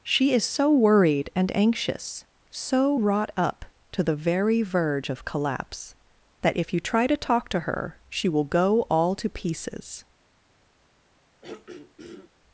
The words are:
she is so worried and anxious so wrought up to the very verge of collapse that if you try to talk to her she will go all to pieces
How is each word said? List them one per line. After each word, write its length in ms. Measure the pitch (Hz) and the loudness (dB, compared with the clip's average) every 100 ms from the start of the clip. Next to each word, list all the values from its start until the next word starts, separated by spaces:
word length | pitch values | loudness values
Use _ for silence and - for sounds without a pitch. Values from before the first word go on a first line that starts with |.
she 300 | - - 269 | -2 0 2
is 100 | 247 | 2
so 280 | - - 285 | 0 0 4
worried 580 | 294 214 214 170 143 - | 6 6 6 6 2 -2
and 200 | - 185 | -2 0
anxious 680 | - 220 233 - - - - - _ _ | 2 2 2 -4 -6 -10 -14 -18 _ _
so 500 | - - 262 277 285 | -14 -2 0 2 2
wrought 340 | 208 202 214 | 0 0 -2
up 300 | - 170 - - _ _ | -2 -2 -4 -20 _ _
to 120 | - | -2
the 120 | 160 | 0
very 460 | 151 165 180 208 226 | 0 0 0 2 2
verge 480 | 202 180 160 143 139 | 0 0 0 -2 -4
of 160 | 131 | -8
collapse 720 | - 151 143 127 - - - - _ _ _ _ | -4 -2 -2 -4 -8 -12 -16 -20 _ _ _ _
that 160 | 175 - | 0 0
if 160 | 165 | -2
you 60 | 170 | -4
try 260 | - 226 254 | 0 0 2
to 100 | 294 | 0
talk 320 | - 240 - | 0 -2 0
to 120 | 180 | -4
her 400 | - - 175 - _ | -2 -4 -6 -10 _
she 180 | - 190 | -4 0
will 160 | 151 | 0
go 380 | 143 175 190 226 | 2 2 4 2
all 320 | - 160 170 196 | 2 0 0 -2
to 140 | 214 | -6
pieces 760 | - 175 165 - - - - _ _ _ _ _ _ _ _ _ _ _ _ _ _ 175 220 - - - - - - - _ _ | -4 -6 -6 -8 -10 -14 -18 _ _ _ _ _ _ _ _ _ _ _ _ _ _ -16 -16 -16 -18 -20 -20 -18 -18 -20 _ _